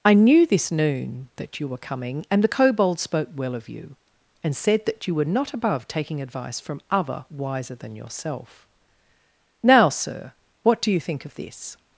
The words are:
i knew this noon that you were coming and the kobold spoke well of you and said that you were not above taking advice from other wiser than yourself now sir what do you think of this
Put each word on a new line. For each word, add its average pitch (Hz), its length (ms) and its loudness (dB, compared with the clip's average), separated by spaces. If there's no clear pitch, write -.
i 208 120 6
knew 277 320 8
this - 240 0
noon 131 640 -2
that - 240 -10
you 151 80 -6
were 127 100 -8
coming 127 540 -8
and 202 120 4
the 220 40 2
kobold 214 520 2
spoke 156 360 -4
well 131 180 -4
of 117 160 -10
you 123 280 -14
and 147 120 -2
said 214 320 0
that - 200 -6
you 180 60 -2
were 151 120 0
not 220 280 -2
above 202 340 -2
taking 151 340 -6
advice 131 380 -10
from 143 300 -10
other 139 400 -2
wiser 135 460 -8
than 110 220 -12
yourself - 720 -12
now 226 280 8
sir - 460 -8
what 226 180 4
do 208 120 0
you 170 80 2
think 143 240 -8
of 151 100 -16
this - 440 -12